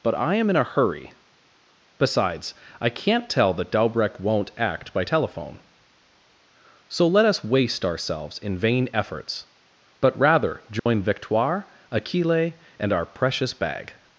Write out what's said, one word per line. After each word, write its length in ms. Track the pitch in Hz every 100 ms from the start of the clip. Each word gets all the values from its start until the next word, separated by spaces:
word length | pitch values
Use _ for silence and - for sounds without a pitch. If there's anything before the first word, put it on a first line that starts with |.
But 120 | -
I 200 | 73 131
am 140 | 208 220
in 60 |
a 80 | 170
hurry. 500 | 127 - 113 73 65 - _ _ _ _ _ _ _ _
Besides, 560 | 135 - 95 82 - - - -
I 100 | 120
can't 400 | - - 233 233
tell 240 | - 101
that 180 | 87 90
Daubrecq 480 | 110 113 117 104 -
won't 320 | 95 110 101 -
act 360 | 113 82 -
by 100 | 98
telephone. 580 | 92 160 117 - 73 - _ _ _ _ _ _ _ _ _ _ - _ _
So 180 | - 170
let 200 | 196 220
us 180 | 190
waste 400 | 107 135 123 -
ourselves 540 | 92 82 - 78 76 -
in 200 | 104 92
vain 300 | 113 127 127
efforts, 520 | 110 98 80 - - - _ _ _ _ _
but 180 | 131 113
rather 440 | 139 160 104 - -
join 320 | 107 120 113
Victoire, 680 | 98 - - 110 131 185 - - _
Achille 640 | 113 - 180 165 165 165 160 - -
and 140 | 104
our 140 | 92 85
precious 480 | - 131 - 123
bag." 400 | - 80 - - - _